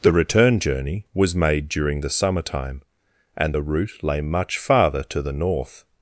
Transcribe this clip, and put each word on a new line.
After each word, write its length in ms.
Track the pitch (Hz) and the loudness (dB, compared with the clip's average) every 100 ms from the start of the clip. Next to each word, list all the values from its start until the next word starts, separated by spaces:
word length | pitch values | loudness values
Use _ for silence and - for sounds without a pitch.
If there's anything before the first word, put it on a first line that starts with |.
The 100 | 90 | 6
return 480 | 85 78 107 123 113 | 4 4 4 6 4
journey 460 | 76 67 69 95 - | 0 -2 -4 -6 -6
was 220 | 92 95 | 0 2
made 340 | 87 78 76 76 | 4 2 2 -2
during 320 | 80 73 73 | -2 -2 -2
the 100 | 71 | -4
summertime, 720 | - 95 92 - 69 67 67 _ _ _ _ _ - | -2 0 0 -4 -6 -6 -10 _ _ _ _ _ -8
and 180 | 78 | -6
the 120 | 73 | -4
route 400 | 73 78 104 - | -2 -4 -4 -6
lay 180 | 78 73 | -6 -4
much 380 | 76 87 90 - | -4 -4 -4 -10
farther 420 | - 131 82 69 | 0 2 2 0
to 200 | - 76 | -6 -6
the 100 | 69 | -4
north. 520 | 71 87 78 - - _ _ | -4 -2 -2 -6 -14 _ _